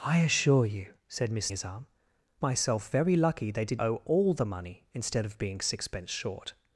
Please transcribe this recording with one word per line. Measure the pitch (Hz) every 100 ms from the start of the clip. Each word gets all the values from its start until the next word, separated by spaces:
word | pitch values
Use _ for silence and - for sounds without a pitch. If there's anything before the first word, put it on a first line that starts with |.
'I | 139 170
assure | 160 - 143 135
you,' | 113 101 95 - _
said | - 113
Miss | 110 -
His | 95
arm, | 95 98 139 _ _ _ _ _
'myself | 139 127 - 110 -
very | - 170 175
lucky | 160 - 107
they | 107
did | 110 113
owe | 117 113 -
all | 170 196
the | 160 110
money | 92 87 92 _
instead | 123 - 120 107
of | -
being | 101 98
sixpence | - 107 - 98 87
short. | - 104 95 - - _